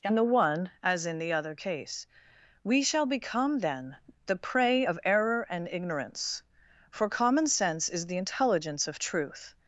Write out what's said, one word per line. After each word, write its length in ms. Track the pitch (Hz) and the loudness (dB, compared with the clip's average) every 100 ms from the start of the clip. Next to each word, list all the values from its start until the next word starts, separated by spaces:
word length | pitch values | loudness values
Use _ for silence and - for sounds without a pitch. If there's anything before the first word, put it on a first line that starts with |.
"In 120 | 196 | 2
the 80 | 220 | 2
one 480 | 233 247 160 156 185 _ | 4 6 4 2 -2 _
as 240 | 180 180 | -2 0
in 140 | 170 160 | -2 -4
the 120 | 165 | -2
other 200 | 160 156 | -2 -2
case, 540 | 151 196 151 107 - - - _ - - _ | -8 -6 -6 -8 -12 -12 -20 _ -20 -20 _
we 180 | 196 262 | 0 2
shall 240 | 269 311 | 4 2
become, 540 | 285 269 - 233 277 294 | 2 0 -2 -2 0 0
then, 380 | 165 131 131 - - _ | -2 -4 -8 -14 -20 _
the 100 | - | -4
prey 520 | 190 - 254 247 254 | -4 0 2 4 4
of 120 | 240 165 | 2 0
error 420 | 185 208 220 233 - | 2 2 2 -2 -4
and 180 | 175 170 | -6 -6
ignorance, 760 | 180 175 151 120 - - - _ _ _ _ _ | -6 -4 -4 -6 -8 -8 -8 _ _ _ _ _
for 180 | - 214 | -2 -2
common 400 | - 240 277 311 | 2 4 4 2
sense 400 | - 185 160 - | 2 0 0 -4
is 180 | 175 170 | -4 -4
the 100 | 180 | -4
intelligence 720 | 190 - 262 175 156 147 - | -4 0 2 2 0 -4 -6
of 120 | 147 | -4
truth." 560 | - 175 139 - - _ | -4 -2 -4 -8 -18 _